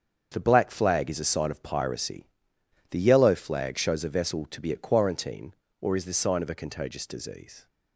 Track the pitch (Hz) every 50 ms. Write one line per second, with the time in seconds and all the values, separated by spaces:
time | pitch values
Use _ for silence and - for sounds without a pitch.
0 | _ _ _ _ _ _ - 107 - 117 123 123 - - - - 110 98 87 80
1 | 69 71 78 76 76 - - 80 76 76 76 - - - - 71 67 65 64 60
2 | - - 50 50 - _ _ _ _ _ _ _ _ _ _ _ _ _ - 87
3 | 92 117 131 135 131 110 90 - - - 78 69 67 65 64 - - 90 82 78
4 | 82 78 71 87 85 - - 80 76 - - - 76 82 - - - - 123 113
5 | 104 95 87 - - 69 55 50 55 - - _ _ _ _ _ - 95 95 95
6 | 85 90 90 - - 104 92 87 87 73 82 - 80 73 - - 71 65 - 67
7 | - - - 60 58 - 50 50 50 - - - _ _ _ _ _ _ _